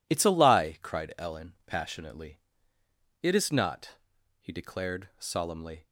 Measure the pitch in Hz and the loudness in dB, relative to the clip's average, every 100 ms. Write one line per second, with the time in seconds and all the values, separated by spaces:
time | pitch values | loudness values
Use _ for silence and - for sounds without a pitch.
0 | _ - 214 175 143 104 80 78 - 82 | _ 2 4 8 8 8 4 -6 -6 -6
1 | 80 - 85 80 85 _ _ 87 78 - | -6 -8 -8 -8 -14 _ _ -6 -6 -10
2 | 78 65 78 76 _ _ _ _ _ _ | -12 -14 -16 -16 _ _ _ _ _ _
3 | _ _ 170 196 - 143 92 62 - - | _ _ 0 2 2 0 0 -4 -16 -20
4 | _ _ _ _ - - - - 92 90 | _ _ _ _ -12 -12 -10 -6 -6 -6
5 | 95 _ - 95 85 82 82 80 _ | -10 _ -6 -4 -4 -8 -12 -14 _